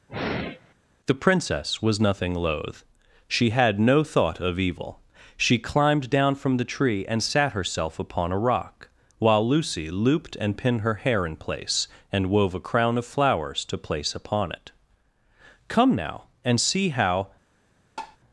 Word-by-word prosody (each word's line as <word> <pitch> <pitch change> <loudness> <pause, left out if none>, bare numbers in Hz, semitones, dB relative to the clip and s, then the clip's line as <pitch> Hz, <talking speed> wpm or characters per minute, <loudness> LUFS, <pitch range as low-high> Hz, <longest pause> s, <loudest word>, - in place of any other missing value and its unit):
The 140 - +2
Princess 125 - +1
was 110 -1 +1
nothing 100 -4 +1
loath. 85 -3 -4 0.4
She 120 - +3
had 110 -3 +3
no 135 +8 +5
thought 155 - 0
of 90 -1 -2
evil. 90 -3 -4 0.3
She 125 - +3
climbed 145 +2 +2
down 140 +1 +3
from 135 -2 -1
the 125 - -3
tree 115 -9 0
and 115 0 -1
sat 140 +6 +2
herself 90 -5 -4
upon 90 0 -4
a 95 - -1
rock, 125 +3 -2 0.3
while 110 0 +4
Lucy 135 - -1
looped 125 - 0
and 105 -1 -3
pinned 120 +2 0
her 110 0 0
hair 110 -6 0
in 80 -1 -7
place - - -2 0.2
and 95 -2 0
wove 100 -2 +2
a 90 - -6
crown 115 0 +1
of 120 - -2
flowers 130 0 0
to - - -6
place - - -4
upon 105 -6 -3
it. - - -12 1.0
"Come - - +5
now, - - -7 0.2
and 120 -2 +3
see 190 +10 +2
how 95 - 0
110 Hz, 155 wpm, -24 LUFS, 95-130 Hz, 1.0 s, no